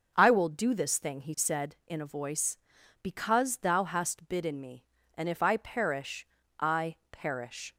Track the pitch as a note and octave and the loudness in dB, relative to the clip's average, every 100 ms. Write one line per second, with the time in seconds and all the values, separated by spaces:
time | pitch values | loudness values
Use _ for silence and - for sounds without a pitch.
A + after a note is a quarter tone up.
0 | _ - G#3+ A3 E3+ D3+ A#3 G#3+ C#3+ - | _ 6 8 8 2 0 0 2 0 -2
1 | D#3 C#3 C#3 D#3 - D3+ C#3+ - _ D#3+ | -4 -6 -8 -4 0 0 -2 -8 _ -6
2 | D3 D3 C#3+ D#3 - - _ - - _ | -6 -6 -4 -2 -4 -6 _ -20 -20 _
3 | G3 - - A3+ C4 - F#3 F3 F3+ F3 | -8 -6 2 2 2 -2 2 2 2 -2
4 | F3 - E3 F3+ E3 C#3+ C3 B2+ _ _ | -2 -6 -4 -4 -2 -6 -10 -16 _ _
5 | _ - E3+ E3 F3+ A3 - - G3 C#3 | _ -6 -4 2 2 2 -2 -2 0 -2
6 | - - - _ _ - D3+ D#3+ E3 - | -6 -12 -14 _ _ -4 0 0 -2 -8
7 | _ - D#3 B2+ A#2+ - - | _ -8 -4 -4 -8 -12 -12